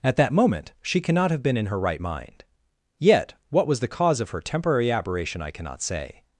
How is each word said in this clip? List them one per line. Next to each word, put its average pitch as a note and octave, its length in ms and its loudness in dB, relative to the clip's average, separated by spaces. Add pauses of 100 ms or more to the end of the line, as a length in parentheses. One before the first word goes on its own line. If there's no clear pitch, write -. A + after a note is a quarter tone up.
At C3 120 2
that B2+ 180 4
moment D#3+ 480 2
she - 180 -2
cannot F3 300 0
have D3+ 120 -2
been C3 160 2
in G#2 80 0
her G2 140 -2
right F2 220 -2
mind; D#2+ 440 -8 (560)
yet, E3 340 4 (160)
what D3+ 180 2
was C3+ 120 0
the A#2 80 -2
cause E3 320 2
of A2 120 -4
her E2 100 -6
temporary C#3+ 500 0
aberration F2+ 500 -4
I D2+ 100 -8
cannot D2 300 -12
say. - 420 -8 (160)